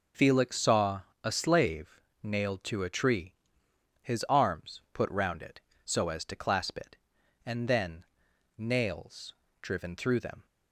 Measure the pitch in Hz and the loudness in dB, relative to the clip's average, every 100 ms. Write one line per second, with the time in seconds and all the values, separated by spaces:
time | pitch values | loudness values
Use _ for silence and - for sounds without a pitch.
0 | _ - 135 131 123 - - 110 101 98 | _ 4 6 6 2 0 4 4 4 -2
1 | - _ 113 - - 170 113 78 76 _ | -12 _ -4 -2 2 4 2 -2 -12 _
2 | _ _ 107 104 101 98 - 104 90 - | _ _ -6 -2 -2 -4 -6 -4 -4 0
3 | 131 110 85 _ _ _ _ _ _ _ | 2 2 -4 _ _ _ _ _ _ _
4 | - 117 - 139 110 80 - - _ - | -6 -4 2 4 4 0 -10 -20 _ -2
5 | 117 98 95 82 78 - _ _ - - | 0 0 -2 -4 -12 -16 _ _ -4 -2
6 | 87 80 - - - 95 - - - - | -2 -4 -8 -6 0 0 -2 -10 -14 -20
7 | _ _ _ _ - 120 120 120 90 82 | _ _ _ _ -8 -4 0 0 0 -8
8 | - _ _ _ _ - 113 123 110 82 | -20 _ _ _ _ -8 -2 0 0 -4
9 | - - - _ _ _ - 92 87 87 | -10 -16 -18 _ _ _ -6 -6 -4 -4
10 | 127 123 - - _ _ _ | 0 0 -2 -12 _ _ _